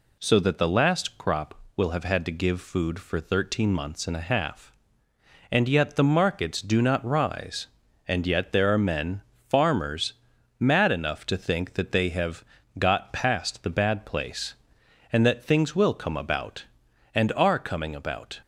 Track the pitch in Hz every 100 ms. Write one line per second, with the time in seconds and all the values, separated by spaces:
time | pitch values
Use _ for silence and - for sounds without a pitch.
0 | _ _ - 107 90 85 85 98 156 180
1 | - - - 78 76 - - - 90 85
2 | 85 92 82 82 90 90 - 92 82 82
3 | - 85 - 95 98 - 107 90 73 82
4 | - 82 85 120 76 - - _ _ _
5 | _ _ _ - - 123 120 143 143 -
6 | 143 156 190 - 80 - 101 110 123 135
7 | 113 151 127 - - - - _ _ _
8 | - 90 87 85 95 98 98 107 98 78
9 | 80 98 _ _ _ 135 165 120 73 78
10 | - - _ _ _ _ 123 165 202 90
11 | 78 76 - 95 - 85 90 - 90 95
12 | 90 87 85 82 _ - _ - 92 98
13 | - - 127 110 - - 95 87 104 107
14 | - 76 64 - - - _ _ _ _
15 | _ 117 117 123 - 156 151 175 202 -
16 | - 76 71 73 55 - - _ _ _
17 | _ 117 110 - 185 175 - 85 78 71
18 | 76 60 - -